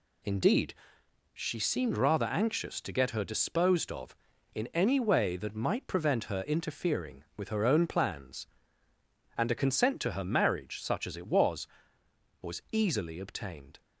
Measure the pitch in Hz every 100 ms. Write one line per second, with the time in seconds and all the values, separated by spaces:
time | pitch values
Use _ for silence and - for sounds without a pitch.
0 | _ _ - 98 185 190 - - - _
1 | _ _ _ - - 113 - 247 254 107
2 | 135 156 113 135 220 - - - - 95
3 | 127 113 98 110 - 165 180 180 - 69
4 | 64 - _ _ _ 113 110 165 208 277
5 | 220 147 101 87 107 107 127 226 - 180
6 | 151 123 - 95 95 160 156 - 175 120
7 | 78 67 - - 98 107 110 156 170 180
8 | 123 73 65 - - _ _ _ _ _
9 | _ _ _ - 117 117 135 - 262 247
10 | 117 98 92 139 185 98 - - - 98
11 | 92 85 92 180 117 85 - - _ _
12 | _ _ _ _ 87 87 _ 220 214 117
13 | 82 82 98 - 101 78 69 - _ _